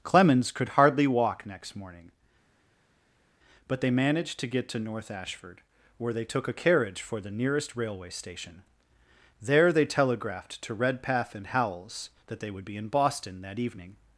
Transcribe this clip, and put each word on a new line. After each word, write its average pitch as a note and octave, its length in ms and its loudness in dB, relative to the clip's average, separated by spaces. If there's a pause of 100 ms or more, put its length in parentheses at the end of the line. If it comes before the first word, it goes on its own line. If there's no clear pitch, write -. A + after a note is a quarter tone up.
Clemens C#3+ 480 6
could - 180 -4
hardly C#3+ 360 6
walk A#2+ 400 0
next G2 300 -14
morning, F2 360 -16 (1600)
but C3 140 -2
they B2+ 100 2
managed D3 480 0
to C3 80 -4
get B2 220 -2
to A#2+ 100 -6
North A2 320 -8
Ashford, F2+ 500 -12 (360)
where A#2 160 -2
they A2+ 120 -4
took C3 220 -4
a A#2+ 60 -4
carriage B2+ 480 2
for A2 180 -8
the G2+ 120 -12
nearest C3+ 440 -4
railway G2+ 340 -6
station. F2 540 -14 (760)
There D#3 320 6
they D3+ 120 6
telegraphed A#2 760 -2
to A#2+ 120 -10
Redpath B2 640 -2
and G2 120 -12
Howells G#2 600 -4 (180)
that A2 120 -12
they A2 100 -8
would F#2+ 160 -10
be G#2 120 -10
in G#2+ 100 -8
Boston G#2 540 -2
that G2 180 -10
evening. F#2+ 380 -8 (200)